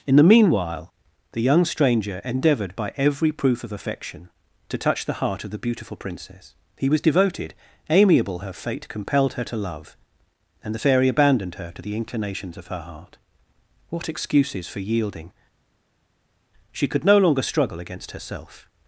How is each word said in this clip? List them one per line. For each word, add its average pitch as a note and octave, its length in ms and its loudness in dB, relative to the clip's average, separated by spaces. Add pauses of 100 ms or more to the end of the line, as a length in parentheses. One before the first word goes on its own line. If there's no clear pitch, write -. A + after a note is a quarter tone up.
In C3+ 80 4
the D3 80 10
meanwhile G#2+ 680 4 (400)
the A#2 80 -4
young C#3+ 220 4
stranger A2+ 640 0
endeavoured, B2+ 500 0
by G#2 220 -4
every C#3+ 340 0
proof C3 320 0
of G2+ 80 -10
affection, G2 580 -10 (400)
to B2+ 80 -4
touch - 280 -2
the - 160 -4
heart G2+ 220 -2
of G#2 80 -8
the G2+ 80 -8
beautiful A#2+ 360 -6
Princess. - 600 -12 (200)
He C3+ 140 -2
was D3 100 2
devoted, D#3+ 540 0 (360)
amiable D#3 500 4
her G2 120 -8
fate - 380 -8
compelled C#3 440 0
her B2 120 -6
to - 100 -8
love, F2 400 -8 (680)
and A2 140 -6
the A#2+ 40 -6
Fairy C3 300 2
abandoned B2 480 2
her E2+ 180 -8
to F#2+ 100 -12
the G#2 120 -6
inclinations G#2 600 -6
of F#2 100 -14
her F2+ 140 -8
heart. E2 380 -16 (680)
What E3+ 200 -6
excuses C#3+ 580 0
for - 120 -8
yielding! G2+ 520 -4 (1400)
She - 160 -2
could C3+ 180 -2
no G3+ 120 8
longer D#3 260 4
struggle A2+ 360 -2
against F2 320 -10
herself. - 560 -12 (200)